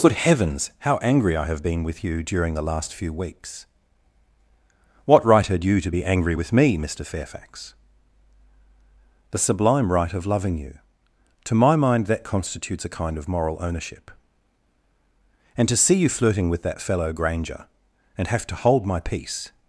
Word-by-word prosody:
Good 165 - +7
heavens, 100 - +1
how - - +1
angry 115 - +3
I 75 - -2
have 80 -2 -5
been 85 -1 -3
with 80 +2 -7
you 80 -1 -4
during 85 -2 -2
the 75 +1 -4
last 80 0 -5
few 80 0 -7
weeks!" 90 0 -10 1.4
"What - - +7
right 110 -3 +7
had 95 -3 -2
you 100 -1 +3
to 95 - -5
be 90 0 -3
angry 90 -2 +1
with 85 +6 -5
me, 125 - +5
Mister 75 -1 -7
Fairfax?" - - -12 1.6
"The - - +2
sublime 115 -2 +2
right 85 +1 +1
of 95 -1 -6
loving 100 -4 -1
you. 70 -4 -13 0.7
To - - -2
my 130 +8 +6
mind 120 -7 +2
that 110 +1 -1
constitutes 95 -6 -5
a - - -10
kind 80 -1 -5
of 75 +1 -11
moral 80 -3 -2
ownership. 85 -3 -8 1.5
And 120 -1 +2
to 120 - +2
see 180 - +7
you 170 -6 +3
flirting 105 -8 +1
with 85 0 -3
that - - -5
fellow 85 -4 -2
Granger, 80 0 -5 0.5
and 95 - -3
have 115 +3 -2
to - - -8
hold 125 0 +3
my 95 -3 -2
peace! - - -7
90 Hz, 170 wpm, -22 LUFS, 80-110 Hz, 1.6 s, Good